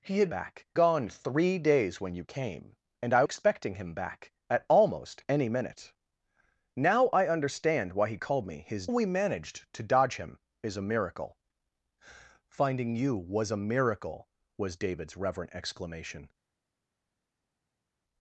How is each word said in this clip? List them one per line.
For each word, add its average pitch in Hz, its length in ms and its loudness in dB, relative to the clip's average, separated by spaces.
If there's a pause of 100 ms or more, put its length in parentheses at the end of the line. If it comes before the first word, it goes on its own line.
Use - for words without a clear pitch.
"He 196 140 -2
had 202 140 4
back - 360 -8 (100)
gone 160 340 4
three 160 480 0
days 143 420 4
when 90 140 -6
you 87 100 -8
came 110 520 -10 (260)
and 120 140 0
I 123 80 8
expecting 143 540 0
him 90 180 -8
back - 360 -8 (200)
at 123 180 0
almost 147 580 2
any 139 220 2
minute. 113 460 -6 (840)
Now 202 380 4
I 180 160 4
understand 143 640 0
why 104 160 4
he 107 80 -6
called 135 280 -2
me 80 120 -8
his 92 280 -6
we 240 220 0
managed 180 680 -2
to - 80 -12
dodge 127 360 2
him - 200 -12 (240)
is 101 160 -6
a 101 80 -4
miracle." 101 540 -4 (1080)
"Finding 127 480 -2
you 127 200 0
was 101 340 -2
a 107 80 0
miracle!" 104 680 -2 (280)
was 95 200 -4
David's 85 420 -6
reverent 90 380 -6
exclamation. 82 720 -10 (1900)